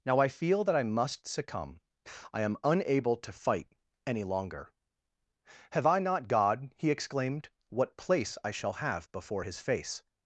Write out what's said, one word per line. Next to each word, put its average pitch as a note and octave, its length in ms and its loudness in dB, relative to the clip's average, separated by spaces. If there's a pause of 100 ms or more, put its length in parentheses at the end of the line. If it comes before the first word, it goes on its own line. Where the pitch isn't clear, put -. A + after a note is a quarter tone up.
Now C3 140 4
I C#3 120 6
feel F#3 360 0
that F3+ 140 4
I B2+ 60 2
must A#2 440 -2
succumb; D#2+ 540 -8 (500)
I G#2+ 80 -4
am G#2+ 240 2
unable C#3 540 2
to - 160 -14
fight G#2 340 0 (400)
any A2+ 160 -2
longer. F#2 480 -4 (1000)
Have D3 160 2
I F3+ 100 6
not F#3 300 -2
God/ A2+ 480 2
he D#3 160 0
exclaimed,' C#3 560 -4 (200)
what A#2+ 280 -2
place D#3+ 480 0
I G#2 80 -4
shall G2+ 220 -4
have G#2 360 -6
before F#2+ 320 -6
His F#2 180 -8
face - 440 -4 (240)